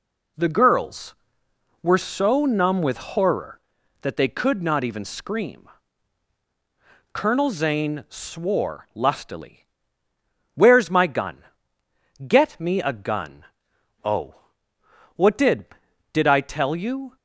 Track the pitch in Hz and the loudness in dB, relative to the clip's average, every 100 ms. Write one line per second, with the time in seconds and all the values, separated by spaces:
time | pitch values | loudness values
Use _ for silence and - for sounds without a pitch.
0 | _ _ _ - 165 156 247 135 80 - | _ _ _ -4 -2 4 4 4 -2 -12
1 | - _ _ _ _ _ _ _ 170 180 | -18 _ _ _ _ _ _ _ 2 2
2 | - - 196 277 294 208 185 190 151 123 | 0 -2 0 2 0 2 2 2 0 -2
3 | - - 190 113 76 - _ _ _ _ | -4 0 0 0 -6 -18 _ _ _ _
4 | 139 - 135 - 262 233 165 151 127 107 | -6 -2 -2 0 -2 0 -2 -2 -2 -6
5 | 98 - - 220 160 62 - _ _ _ | -10 -12 -8 -8 -8 -12 -20 _ _ _
6 | _ _ _ _ _ _ _ _ _ _ | _ _ _ _ _ _ _ _ _ _
7 | _ - 208 254 285 170 156 151 151 151 | _ -4 0 0 0 0 -2 0 -4 -6
8 | - - - - 175 190 90 76 - 107 | -12 -16 -14 -8 -4 -2 -2 -6 -16 -2
9 | 127 - - 85 60 _ _ _ _ _ | -2 -2 -12 -14 -14 _ _ _ _ _
10 | _ _ _ _ _ - 214 247 165 180 | _ _ _ _ _ 4 8 8 4 2
11 | 180 117 92 67 - _ _ _ _ _ | 2 -2 -6 -10 -20 _ _ _ _ _
12 | _ _ 131 247 302 - 170 190 143 113 | _ _ 2 4 4 -4 -4 -2 -4 -6
13 | 101 107 76 71 - _ _ _ _ _ | -6 -6 -6 -16 -20 _ _ _ _ _
14 | 107 101 69 _ _ _ _ _ _ _ | -4 -4 -4 _ _ _ _ _ _ _
15 | _ - 190 - 277 123 - - _ _ | _ 2 2 4 0 0 -6 -20 _ _
16 | _ 156 156 139 139 151 139 165 208 269 | _ 0 4 2 0 -4 -4 -2 -6 -8
17 | 269 _ | -12 _